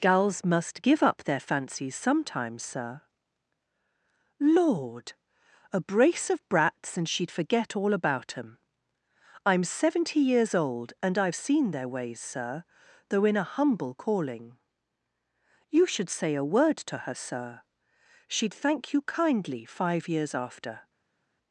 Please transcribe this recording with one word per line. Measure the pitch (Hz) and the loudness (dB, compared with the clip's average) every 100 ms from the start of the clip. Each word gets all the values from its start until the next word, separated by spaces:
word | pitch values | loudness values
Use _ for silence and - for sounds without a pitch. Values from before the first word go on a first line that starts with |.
Gals | 190 185 202 180 | 6 4 4 0
must | 180 170 165 - | 0 0 -2 -2
give | 240 302 | 2 4
up | 294 - | 4 0
their | - 135 | -4 -4
fancies | - 143 131 - 135 | -2 -4 -4 -8 -8
sometimes, | - 151 156 302 143 117 117 | -4 0 0 0 -6 -6 -8
sir. | - 135 117 135 _ _ _ _ _ _ _ _ _ _ _ _ _ _ | -10 -8 -8 -10 _ _ _ _ _ _ _ _ _ _ _ _ _ _
Lord! | 294 330 330 185 127 117 - - _ _ _ _ _ | 4 6 4 0 -4 -12 -16 -18 _ _ _ _ _
a | 190 | -4
brace | - 196 294 349 - | 0 4 4 4 -4
of | 359 _ | -4 _
brats | 175 160 _ - - | 2 2 _ -8 -4
and | 165 | -2
she'd | - 175 | -2 -4
forget | - 160 233 220 214 | -4 0 0 0 -2
all | 202 | 0
about | 202 165 131 - - | 0 0 -2 -4 -14
'em. | 113 117 _ _ _ _ _ _ _ - | -14 -20 _ _ _ _ _ _ _ -2
I'm | 202 180 | 2 2
seventy | 175 - 311 339 339 302 | 0 0 0 2 0 2
years | 262 247 226 | 4 4 2
old | 190 147 120 117 - | 2 0 -4 -8 -4
and | 185 185 | -2 0
I've | 190 | 0
seen | - - 294 240 | -2 0 2 2
their | 147 127 | -2 -6
ways, | 127 120 117 | -6 -6 -10
sir, | - 139 120 143 - _ - _ _ | -10 -8 -6 -8 -12 _ -20 _ _
though | 202 | 2
in | 214 | 4
a | 208 175 | 2 -2
humble | - 294 214 131 | 2 2 2 -4
calling. | 127 - 208 143 117 117 123 _ _ _ _ _ _ _ _ _ _ _ | -6 -2 0 -2 -6 -16 -20 _ _ _ _ _ _ _ _ _ _ _
You | 302 359 | 2 4
should | - 175 | 0 -6
say | - 165 | -2 -2
a | 147 | 0
word | 143 214 311 - - | 2 4 4 2 -6
to | 135 - | -8 -8
her, | |
sir; | 123 - 127 123 120 _ _ _ _ _ _ _ | -10 -8 -8 -8 -14 _ _ _ _ _ _ _
she'd | - 220 | -4 -4
thank | - 285 311 - | 0 -2 0 0
you | 285 | -2
kindly | - - 330 233 170 123 | -2 0 2 2 -2 -8
five | 113 - 175 170 165 | -10 -4 0 0 0
years | 160 151 | -2 -2
after. | 139 123 - 123 110 _ _ _ _ _ _ _ | -4 -6 -10 -12 -12 _ _ _ _ _ _ _